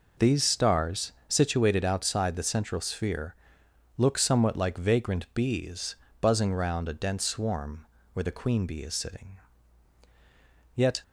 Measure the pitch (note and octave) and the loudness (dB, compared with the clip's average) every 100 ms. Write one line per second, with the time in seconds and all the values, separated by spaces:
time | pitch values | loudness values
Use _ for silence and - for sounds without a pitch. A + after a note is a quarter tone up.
0 | _ _ A#2 C#3+ - - A#2+ E2+ D#2+ G2 | _ _ 2 4 0 2 4 4 0 -4
1 | - - _ - C#3+ C3 A2 G2 F2+ F#2+ | -8 -12 _ 2 2 4 4 4 0 0
2 | - G#2 F2+ F2 - A2+ G2+ F2+ - - | -2 0 -2 -2 -2 -2 -2 -4 -6 -4
3 | G#2+ E2 D#2 - _ _ _ _ _ - | -4 -4 -6 -14 _ _ _ _ _ 2
4 | C3 - - B2+ A2+ - F#2 F2 F#2 A#2+ | 2 2 2 4 4 2 -2 0 2 2
5 | A2+ F2+ - - C3 G2+ D#2+ F2 - - | 2 -4 -2 -2 -2 -2 -6 -10 -10 -12
6 | _ _ A2 A2 G2+ F#2 F2 E2+ E2+ D2+ | _ _ 2 2 2 0 0 -2 -4 -4
7 | F#2+ F#2+ - - A2 F2 D2 D#2 - _ | -4 -2 -4 -4 -4 -4 -6 -12 -16 _
8 | _ F#2+ F2 - B2+ A#2 F2 D#2 C2+ - | _ -4 -4 -4 -2 0 -2 -6 -6 -6
9 | - - F#2 G2 _ _ _ _ _ _ | -8 -12 -16 -20 _ _ _ _ _ _
10 | _ _ _ _ _ _ _ - B2+ - | _ _ _ _ _ _ _ 2 2 2
11 | - | -10